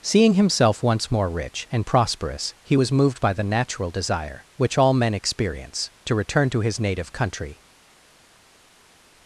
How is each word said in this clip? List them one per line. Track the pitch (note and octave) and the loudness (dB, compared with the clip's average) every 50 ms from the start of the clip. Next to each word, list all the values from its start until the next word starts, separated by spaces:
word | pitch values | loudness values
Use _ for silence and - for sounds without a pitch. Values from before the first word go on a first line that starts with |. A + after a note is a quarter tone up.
| - | -4
Seeing | - - G3+ A3+ A3 G3+ | 4 4 6 6 6 6
himself | F#3 G#3 F#3 - - C3 A2 G#2 - | 4 4 2 4 4 4 4 4 2
once | - A#2+ A2+ A2 - - | 0 0 0 0 0 -2
more | - G#2+ G2 F2 | 0 0 0 -2
rich | E2 E2 - C2 - - - - | -2 -6 -8 -8 -10 -12 -10 -4
and | - A#2 G2+ | -4 -4 -2
prosperous, | - - B2+ A#2 - - - - D2 C2+ C#2 - - - _ _ | 2 2 2 2 2 -2 -6 -6 -8 -6 -8 -10 -10 -12 _ _
he | - D3 | 0 2
was | C3+ C3 A#2+ | 2 2 2
moved | C3+ C3+ C#3 C#3+ B2 - | 2 2 2 2 0 0
by | - G#2 F#2 | -2 -2 0
the | G2+ G#2 | -2 -2
natural | G2 G#2+ A#2 B2 - - - G2 F2 | -2 0 -2 -2 -2 -4 -6 -6 -6
desire, | E2 - F#2 - F#2+ E2 D#2 D2 C2 - - _ _ | -4 -6 -4 -4 -4 -4 -4 -10 -12 -16 -20 _ _
which | - C3 A#2 - D3 | -2 -2 0 4 4
all | C3+ C3+ C3 | 4 4 4
men | C3 A#2+ A2+ G#2 | 2 2 0 -2
experience, | F#2+ - - - - A2+ F2+ C#2+ C2 C2 - - - - - _ _ _ | -2 -4 -6 -4 -2 -4 -4 -4 -8 -12 -12 -10 -10 -10 -10 _ _ _
to | - A#2+ | -2 -2
return | G#2+ G2 - - D3+ C#3+ C3 | -2 -2 0 0 0 0 2
to | A#2+ A#2 | 0 0
his | G#2 A2+ G2 - | -2 -2 -2 -2
native | A2 G2+ F#2+ F2 E2 - | -2 -2 -2 -4 -8 -10
country. | - - B2+ F#2 - - E2 C#2+ D2 - _ _ _ _ _ _ _ _ _ _ _ _ _ _ _ _ _ _ _ _ _ _ _ _ _ _ _ _ _ _ _ _ _ | -6 -4 -4 -4 -4 -8 -12 -12 -14 -18 _ _ _ _ _ _ _ _ _ _ _ _ _ _ _ _ _ _ _ _ _ _ _ _ _ _ _ _ _ _ _ _ _